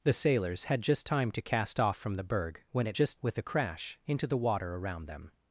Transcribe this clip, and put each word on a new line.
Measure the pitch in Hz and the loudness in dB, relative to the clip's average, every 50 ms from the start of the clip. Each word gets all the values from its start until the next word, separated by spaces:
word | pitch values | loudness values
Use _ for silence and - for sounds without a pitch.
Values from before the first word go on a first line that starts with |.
| _ | _
The | 151 123 | 4 2
sailors | - - 156 135 113 92 87 90 - - | 4 4 4 4 4 2 0 -2 -4 0
had | - 139 127 | 0 0 0
just | - - 147 - - | 4 2 2 2 2
time | - 151 143 127 113 - | 0 0 2 2 0 -2
to | - | -4
cast | - - - 113 107 - - | -2 0 0 0 0 0 2
off | - 117 104 98 | 2 2 2 2
from | - - 107 98 | 0 -4 -4 -2
the | 95 95 | -2 -2
berg | 92 117 101 85 82 80 - _ _ | 0 0 0 0 -2 -6 -10 _ _
when | - 127 117 | -2 -2 0
it | 110 | 0
just, | 101 - 147 - - _ | 2 2 2 2 2 _
with | - 120 - | -4 -2 -2
a | - | -2
crash, | - - - 156 131 92 80 - - - - _ _ | -6 -2 -2 -2 0 -2 -4 -8 -10 -10 -12 _ _
into | - 147 139 - | -4 -2 -2 0
the | 123 139 | 0 0
water | 123 120 117 104 98 92 87 87 | 2 2 2 2 2 0 -4 -4
around | 90 92 98 90 82 80 | -4 -4 -4 -4 -4 -8
them. | 78 78 76 80 80 _ _ _ _ | -8 -10 -12 -12 -16 _ _ _ _